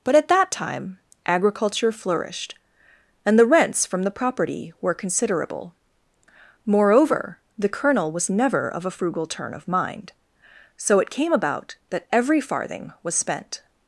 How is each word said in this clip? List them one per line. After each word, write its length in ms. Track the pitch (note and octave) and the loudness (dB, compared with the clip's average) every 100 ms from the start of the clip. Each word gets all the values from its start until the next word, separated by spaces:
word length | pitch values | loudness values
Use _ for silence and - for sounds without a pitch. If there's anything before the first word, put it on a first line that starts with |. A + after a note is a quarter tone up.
But 120 | - | 4
at 140 | D4 D4+ | 4 4
that 220 | F#4 F#4 | 2 2
time 480 | - E3 C3+ F#3 F#3 _ _ - | -4 -8 -8 -10 -14 _ _ 0
agriculture 640 | F3+ G3+ G3+ G#3 - A3+ | 2 2 0 -2 0 -2
flourished, 640 | A3 F#3+ E3+ - F3 - - _ _ _ _ _ _ | -2 -4 -2 -4 -10 -12 -16 _ _ _ _ _ _
and 140 | G3+ A3 | 4 6
the 80 | |
rents 400 | A#3 D#4 G#3 - | 8 6 4 -2
from 180 | - F#3 | -4 -2
the 80 | G3 | -4
property 640 | - B3+ B3+ D#3 D3 D#3+ - | -2 -4 -2 -4 -4 -10 -6
were 140 | F#3 | -4
considerable; 800 | E3+ F#3+ - A#3 E3+ - - F3 _ _ _ _ _ _ _ - _ | -2 -4 -2 0 -2 -4 -10 -12 _ _ _ _ _ _ _ -20 _
moreover, 720 | - G3+ G3+ A3 D4+ - - - _ | 0 2 6 6 4 0 -4 -14 _
the 140 | - G3+ | -4 -4
Colonel 420 | - C#4+ B3+ D#3 | 0 0 2 0
was 160 | E3 - | -4 -2
never 400 | G3 C4 E3 B2+ | 0 0 0 -4
of 160 | E3 | -6
a 140 | F3+ | -8
frugal 320 | - F3 E3 D#3 | -4 -4 -4 -8
turn 260 | - A#2+ | -8 -10
of 140 | C#3+ - | -10 -4
mind. 460 | F3+ D3 - - _ _ _ _ - _ _ | -4 -4 -10 -18 _ _ _ _ -20 _ _
So 240 | - G3+ | 2 2
it 100 | - | 2
came 220 | - E4 | -2 0
about 460 | D4 D3+ B2+ - - _ | 2 0 -4 -10 -20 _
that 160 | F3+ - | -8 0
every 280 | A#3 B3 D#4 | 0 2 0
farthing 520 | - C#3 - - - - | 0 -6 -6 -10 -14 -10
was 140 | - - | -6 -4
spent. 460 | - D3+ - - _ _ | -4 -6 -8 -16 _ _